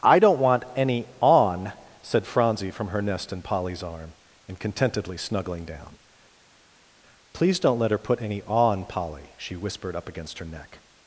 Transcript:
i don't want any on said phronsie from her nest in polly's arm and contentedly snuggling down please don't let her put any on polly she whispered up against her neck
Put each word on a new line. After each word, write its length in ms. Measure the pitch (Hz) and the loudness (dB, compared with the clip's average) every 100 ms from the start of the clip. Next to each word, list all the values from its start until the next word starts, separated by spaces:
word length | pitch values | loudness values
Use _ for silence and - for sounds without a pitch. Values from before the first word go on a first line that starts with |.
i 160 | 127 170 | 8 8
don't 200 | 208 151 | 8 6
want 260 | 131 127 - | 4 2 0
any 320 | - 135 120 113 - | -2 0 0 -4 2
on 520 | 127 160 104 90 98 - - - | 6 6 6 0 -8 -12 -20 -20
said 240 | - 117 | -2 -2
phronsie 460 | - 127 117 107 98 | 0 0 2 0 -6
from 160 | - 104 | -6 -4
her 120 | 104 | -2
nest 300 | 101 92 - | -2 -4 -6
in 100 | 92 | -10
polly's 420 | - 98 90 87 | -4 -4 -4 -6
arm 300 | 87 82 80 - _ _ - | -10 -12 -14 -18 _ _ -16
and 120 | 92 | -8
contentedly 580 | 110 - 127 107 92 90 | -8 0 0 0 -8 -10
snuggling 480 | - 104 90 87 | -4 -4 -4 -8
down 320 | 82 76 - - _ _ _ _ _ _ _ _ _ _ _ _ _ | -10 -12 -16 -20 _ _ _ _ _ _ _ _ _ _ _ _ _
please 260 | - 175 180 | 0 0 2
don't 200 | 151 120 | 2 2
let 120 | 113 | 0
her 60 | 104 | 0
put 240 | - 123 | 0 -2
any 200 | 107 101 | -2 -6
on 420 | - 110 117 98 90 | 0 2 4 2 -4
polly 480 | - 85 73 71 - | -6 -6 -10 -16 -16
she 180 | - 90 | -12 -8
whispered 400 | 98 - 95 87 | -8 -6 -8 -8
up 120 | 90 | -10
against 300 | 85 78 - | -12 -12 -12
her 80 | 85 | -12
neck 340 | 80 - - _ _ | -12 -16 -20 _ _